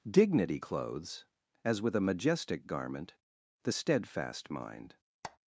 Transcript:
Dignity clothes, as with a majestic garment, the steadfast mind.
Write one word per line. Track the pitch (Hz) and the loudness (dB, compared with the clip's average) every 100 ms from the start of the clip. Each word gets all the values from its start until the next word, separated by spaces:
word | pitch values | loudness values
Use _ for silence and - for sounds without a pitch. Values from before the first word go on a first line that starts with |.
| - | 6
Dignity | 131 214 151 80 73 | 6 8 4 2 -2
clothes, | - 78 58 67 85 - - _ _ _ | -2 -4 -4 -6 -10 -14 -18 _ _ _
as | 117 107 | -2 0
with | 113 | 2
a | 104 | 2
majestic | 95 90 123 165 - 82 - | 2 2 0 0 -2 -6 -4
garment, | 76 64 67 - _ _ _ _ _ | -4 -4 -6 -10 _ _ _ _ _
the | - | -4
steadfast | - - 139 - - 65 - - | -2 0 0 0 -6 -6 -8 -8
mind. | 69 55 55 - - _ _ - _ _ | -8 -8 -12 -16 -20 _ _ -18 _ _